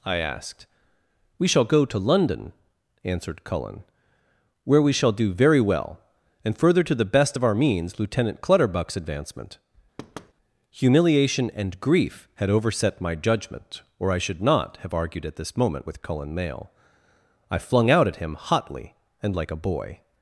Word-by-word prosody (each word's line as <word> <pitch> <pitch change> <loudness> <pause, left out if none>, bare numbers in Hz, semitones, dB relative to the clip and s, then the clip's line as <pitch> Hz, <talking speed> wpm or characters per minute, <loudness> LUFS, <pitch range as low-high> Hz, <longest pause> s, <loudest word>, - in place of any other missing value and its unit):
I 95 -2 -2
asked. 80 -3 -6 0.7
"'We 180 - +1
shall 175 - +5
go 150 -3 +4
to 105 - -5
London,' 95 - +1 0.5
answered 90 -2 -6
Cullen, - - -8 0.8
'where 145 +2 +5
we 145 -1 +3
shall 120 - +3
do 105 -2 -1
very 140 - +6
well, 100 -4 -2 0.4
and 110 0 -3
further 175 +2 +5
to - - -1
the 115 - 0
best 140 +7 +3
of 135 - -4
our 115 -4 +3
means 100 - 0
Lieutenant 105 +1 -2
Clutterbuck's 95 - +2
advancement.' 75 -5 -10 1.1
"Humiliation 140 -3 +3
and 95 -3 -7
grief - - +1
had 100 -1 -2
overset 110 -2 0
my 85 -2 -3
judgment 105 +6 -4 0.2
or 95 +1 -1
I 90 - 0
should 90 - -4
not - - +1
have - - -13
argued 85 0 -5
at - - -10
this - - -9
moment - - -1
with - - -12
Cullen 75 +1 -8
Mayle. 85 -8 -7 0.8
I - - -2
flung 120 -1 +2
out - - +7
at - - -4
him 80 -2 -8
hotly, - - -4 0.3
and 105 -2 -2
like 80 -4 -5
a 80 - -6
boy. 80 - -6
105 Hz, 165 wpm, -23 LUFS, 90-135 Hz, 1.1 s, out